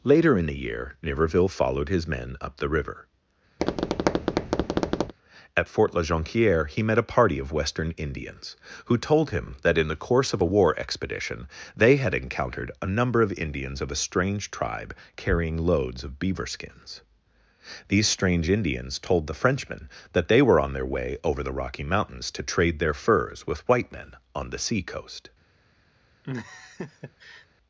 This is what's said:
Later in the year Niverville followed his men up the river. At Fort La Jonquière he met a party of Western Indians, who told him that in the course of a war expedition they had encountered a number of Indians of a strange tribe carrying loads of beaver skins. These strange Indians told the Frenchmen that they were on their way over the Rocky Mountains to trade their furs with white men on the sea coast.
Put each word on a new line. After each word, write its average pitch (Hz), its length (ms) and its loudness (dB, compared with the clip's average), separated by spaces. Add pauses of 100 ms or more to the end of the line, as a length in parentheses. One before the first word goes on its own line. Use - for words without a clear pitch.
Later 151 320 6
in 85 120 2
the 69 100 -6
year 60 460 -8
Niverville 82 480 2
followed 65 380 0
his 85 180 0
men 64 320 -6
up 69 180 -10
the 73 120 -4
river. - 380 -4 (2500)
At 87 120 2
Fort - 240 2
La 85 100 0
Jonquière 82 680 2
he 107 140 -2
met 110 140 2
a - 140 -2
party 101 240 4
of 69 140 -6
Western 78 460 -2
Indians, - 580 -10 (300)
who 120 120 4
told 147 340 2
him 64 320 -6
that 82 160 4
in 78 100 2
the 80 80 -4
course 131 360 0
of 104 80 -4
a 87 120 2
war 92 320 4
expedition - 680 -8 (280)
they 127 220 6
had 123 180 0
encountered 65 560 -6 (100)
a - 60 -4
number 117 340 2
of 101 120 2
Indians 69 480 -6
of 69 100 -4
a 71 100 -4
strange 98 480 -2
tribe 55 460 -6 (200)
carrying 82 420 -2
loads 71 460 0
of 69 140 -12
beaver 85 300 -2
skins. - 540 -16 (840)
These 101 200 4
strange 87 420 2
Indians 65 480 0
told 82 300 0
the 76 120 -8
Frenchmen - 500 0 (240)
that 87 140 2
they 117 140 8
were 101 180 8
on 69 140 0
their 65 120 -4
way 65 380 -4
over 69 200 -2
the 65 100 -4
Rocky 65 300 -6
Mountains 82 480 -4
to - 100 -10
trade 85 380 0
their 78 160 0
furs - 500 0
with - 220 -6
white 123 240 2
men - 220 -16 (200)
on 67 160 -6
the 65 80 -10
sea 104 240 -2
coast. - 480 -14 (2500)